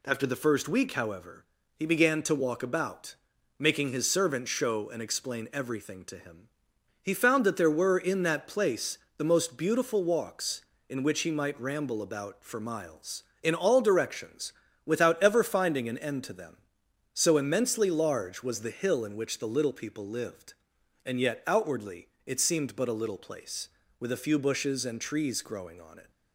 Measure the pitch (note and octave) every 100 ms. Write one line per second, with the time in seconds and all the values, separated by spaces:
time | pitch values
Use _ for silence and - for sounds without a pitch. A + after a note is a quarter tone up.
0 | - C3+ C3+ B2 D#3 C#3 - A3+ C4+ -
1 | A2 F#2+ F2 F2 _ _ _ _ D#3 E3
2 | D#3+ D#3 D3 D3 C3 A#2+ B2 D#3+ B2+ F2+
3 | - - _ _ _ _ D3+ D3 C#3+ B2+
4 | A#2 F3+ F#3+ C3+ B2 - B2+ A2 G#2+ A#2
5 | A2+ - C3+ A#2 A2 C#3 B2 A2 - F#2
6 | - F2 F2 E2 A2 _ _ _ _ _
7 | - F#3+ B3 C4+ G3 F3 E3 D3+ F#3+ F3+
8 | F3+ G3 F3 D3 - G#3 F#3 A2 - -
9 | _ - D#3 E3+ E3 - E3+ A#3+ B3 G#3+
10 | E3+ E3 F#2+ - - - _ _ _ C3+
11 | C#3+ D3+ E3 D3+ C#3+ C#3+ B2+ D3 C#3 A2
12 | F#2+ G#2 G2+ - - A#2 A2+ A2+ F2 D#2
13 | - - _ _ D#3+ E3 F3+ B3+ G#3+ F3+
14 | C3 - E2+ - - _ _ _ - D#3+
15 | E3 E3 G3+ A#3 - F#3+ F3+ C#3 A#2 A#2+
16 | D3+ C#3 B2+ F2+ E2 - _ _ _ _
17 | _ - E3+ D#3 C#3 F3 B3 - G3 D#3
18 | D#3 B2+ F2+ - B2+ A2 A2+ - G3 D3
19 | G#2+ G#2 A2+ - A2+ B2+ D3 - G#2+ A2
20 | G2+ A#2 A2 - - - _ _ _ _
21 | C3+ B2+ B2+ A2+ - G3+ G#3+ B2 G#2 F2
22 | - _ - B2+ - E3 C3+ - B2 A2
23 | A2 F#2+ - E2+ - - - _ _ _
24 | A#2+ B2 D3+ D3+ C#3 C3 C#3+ C3 B2+ A2+
25 | - D3+ D3 G#2 - G#2 F2+ E2+ E2 E2
26 | - _ _